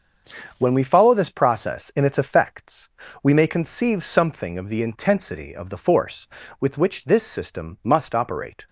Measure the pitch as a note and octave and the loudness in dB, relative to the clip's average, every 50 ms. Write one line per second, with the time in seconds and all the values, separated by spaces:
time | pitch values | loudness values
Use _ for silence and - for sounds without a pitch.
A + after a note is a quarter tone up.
0 | _ _ _ _ _ - - - - - - _ B2 B2 B2+ C3 C3 - - F3+ | _ _ _ _ _ -20 -20 -18 -18 -20 -4 _ 0 2 2 2 2 4 6 6
1 | G#3+ A#3+ B3 G#3 F3 - _ - C#3+ B2+ A#2 A2 - - A#1+ - - - _ D3 | 6 6 6 4 0 -2 _ 2 2 2 2 0 -4 -8 -8 -8 -12 -6 _ 0
2 | C#3 C#3 - - C3+ - - E3+ - - _ - _ - - - - _ _ _ | 0 2 2 0 -4 2 2 2 2 2 _ -20 _ -18 -18 -18 -18 _ _ _
3 | - - - - - C#3 C#3+ D#3 D#3+ D#3+ - E3+ D#3+ - - - A#3 A#3+ A3 F3+ | -20 -20 -20 -2 2 4 4 4 4 2 0 -4 -4 -4 -4 -2 0 0 0 -2
4 | - - - F#3 E3+ E3 - - - F2 F2 F#2 F#2+ G2+ A2 A2 A#2 A#2 A2 - | -4 0 2 2 2 0 -2 -8 -10 -8 -8 -8 -6 -6 -4 -4 -4 -4 -6 -4
5 | - G3 G3+ F#3+ - - F2 D#2 D2 C#2+ - - F2+ F#2+ F#2+ - - - F3 - | 0 0 0 0 -2 -10 -12 -12 -12 -14 -14 -14 -12 -12 -12 -4 0 2 2 2
6 | - - - - - _ - - - - - _ - C3+ C#3 C#3+ E3 G3 - - | 2 -2 -10 -18 -18 _ -20 -20 -20 -20 -8 _ -4 -4 -2 -2 -2 -2 -2 -8
7 | - C3 F#3 A3+ - - - - F2 - _ F#2 D#2+ E2 F#2 _ _ G#2+ D3 D#3+ | 0 2 2 2 2 -2 -6 -6 -8 -8 _ -10 -12 -12 -14 _ _ 0 0 0
8 | - - - A#2 A#2+ - F2+ C#2+ - - - - - _ | 0 -2 -4 -4 -4 -4 -6 -8 -8 -10 -14 -20 -20 _